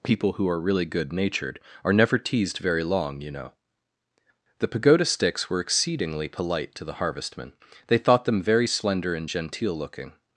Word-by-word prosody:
People 105 Hz, -5 st, +1 dB
who 100 Hz, -, -1 dB
are 85 Hz, -1 st, -1 dB
really 95 Hz, +1 st, 0 dB
good 85 Hz, +1 st, -4 dB
natured 95 Hz, -7 st, -3 dB, 0.2 s
are 95 Hz, -, +2 dB
never 115 Hz, +4 st, +6 dB
teased 115 Hz, -8 st, -2 dB
very 80 Hz, 0 st, 0 dB
long, 80 Hz, -6 st, -2 dB
you 75 Hz, -, -10 dB
know. 70 Hz, -1 st, -11 dB, 1.1 s
The -, -, 0 dB
Pagoda 155 Hz, +4 st, +5 dB
Sticks -, -, 0 dB
were 90 Hz, -, -1 dB
exceedingly 90 Hz, -, 0 dB
polite 85 Hz, +1 st, -5 dB
to -, -, -11 dB
the -, -, -9 dB
Harvestmen. -, -, -6 dB, 0.3 s
They 115 Hz, -, +5 dB
thought 125 Hz, +1 st, +4 dB
them 110 Hz, -5 st, +1 dB
very 115 Hz, +5 st, +3 dB
slender 95 Hz, -6 st, -1 dB
and 80 Hz, -2 st, -6 dB
genteel 80 Hz, -1 st, -4 dB
looking. -, -, -10 dB
95 Hz, 175 wpm, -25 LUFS, 80-115 Hz, 1.1 s, never